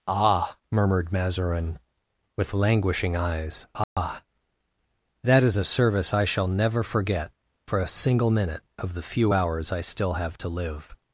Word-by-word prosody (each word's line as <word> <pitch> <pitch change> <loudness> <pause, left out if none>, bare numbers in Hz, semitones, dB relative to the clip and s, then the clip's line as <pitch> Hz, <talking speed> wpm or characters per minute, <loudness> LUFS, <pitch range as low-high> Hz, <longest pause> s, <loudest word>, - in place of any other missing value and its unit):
"Ah!" 100 0 +2 0.2
murmured 95 -5 +1
Mazarin, 90 -3 -2 0.6
with - - -3
languishing 100 -4 +1
eyes, 80 -2 -3
"ah! - - -5 1.0
that 130 +1 +6
is 110 -5 +3
a 100 - +1
service 105 -3 +4
I 105 0 +3
shall 95 +1 +1
never 110 +5 0
forget 100 -6 -2 0.3
for - - -1
a - - -2
single 120 -3 +4
minute 100 -8 -1 0.2
of 90 -1 -7
the 85 - -7
few 105 +5 +1
hours 85 -4 0
I 90 -2 -3
still 95 +1 +1
have 85 -1 -5
to 90 - -6
live." 80 -3 -8
95 Hz, 150 wpm, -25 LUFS, 85-105 Hz, 1.0 s, that